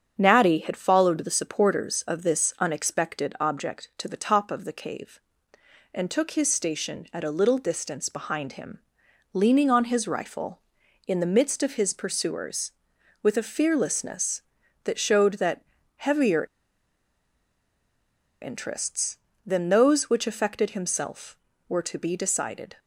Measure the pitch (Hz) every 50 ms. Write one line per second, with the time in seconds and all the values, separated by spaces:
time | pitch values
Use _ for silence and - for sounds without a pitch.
0 | _ _ _ - 196 190 214 247 240 175 160 160 - - - - - - 190 190
1 | 185 180 165 160 147 170 - - 156 _ - - 208 202 170 156 - - - -
2 | - - 175 165 175 175 151 156 - - - - 180 170 156 147 - - - -
3 | 165 160 - - 147 143 - - 151 156 147 143 - 156 - - - _ _ -
4 | - - 175 - - - 208 208 208 - 156 - - 147 - - - - - -
5 | - - - _ _ _ _ _ _ _ _ _ _ _ - _ _ _ - 190
6 | 185 180 - 302 320 311 - 320 294 - - - - 165 156 147 - - 151 160
7 | 165 - - 170 160 151 151 165 202 233 254 254 262 175 165 - - - 147 151
8 | - - - 151 - - 165 151 143 135 - - - - - - _ _ _ _
9 | _ _ _ _ _ _ - 185 196 226 262 277 294 269 247 240 240 240 247 240
10 | 220 190 151 - - - - - - - 185 _ _ _ _ _ _ _ _ _
11 | _ - 190 180 170 175 185 226 285 277 - - 294 269 277 - 202 190 - -
12 | - 185 - - - 170 160 85 87 - - - - - _ _ _ _ _ _
13 | _ _ _ _ - 208 208 - 214 - - - 302 320 320 277 185 147 - -
14 | - - - 185 - - - - _ _ _ _ _ _ _ _ _ - - -
15 | - - 214 208 202 202 196 202 196 170 - - _ _ _ _ _ _ _ _
16 | - 277 294 302 277 220 165 151 - _ _ _ _ _ _ _ _ _ _ _
17 | _ _ _ _ _ _ _ _ _ _ _ _ _ _ _ _ _ _ _ _
18 | _ _ _ _ _ _ _ _ - - - - - - - - - - _ -
19 | - - - _ _ _ _ _ _ 202 190 180 175 175 190 220 247 285 302 285
20 | - - 233 233 - 233 208 - 220 208 208 - 214 202 - 202 180 - - -
21 | 143 - - - - - - _ _ _ _ _ _ _ - 175 170 - - 147
22 | - 170 180 180 196 185 - - 139 113 104 - - - - _ _